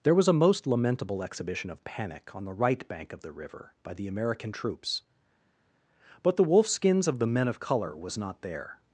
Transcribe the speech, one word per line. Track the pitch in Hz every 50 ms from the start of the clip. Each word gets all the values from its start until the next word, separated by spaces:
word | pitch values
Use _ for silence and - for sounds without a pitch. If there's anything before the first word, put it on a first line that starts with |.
| _
There | 147 170
was | 185 180
a | 185 170
most | 151 160 185 202 - -
lamentable | 139 120 120 120 123 123 - - 98 101 95
exhibition | 95 90 - - 87 87 90 - - 92
of | 80 76 _
panic | - - - 110 90 78 71 _ - -
on | 95 98
the | 95 95
right | 98 120 123 131 127 -
bank | _ - 82 78 _ -
of | 85
the | - 82
river | 76 78 76 73 - - - - _ _ _
by | 85 90
the | 92 101
American | 98 95 104 113 117 113 - - 113
troops, | 101 - - 117 80 - - - - - _ _ _ _ _ _ _ _ _ _ _ _ _ _ _ _ _ _ _ _ _ - - -
but | - 175 180
the | 202 190
wolfskins | 151 165 208 214 - - - - 190 185 190 180 160
of | 135 120
the | 117
men | 113 117 123 127 123
of | 107 -
color | - - 135 117 98 80 76
was | 78 87 90 -
not | - 101 95 92 _
there. | - 95 82 73 - - - _ _ _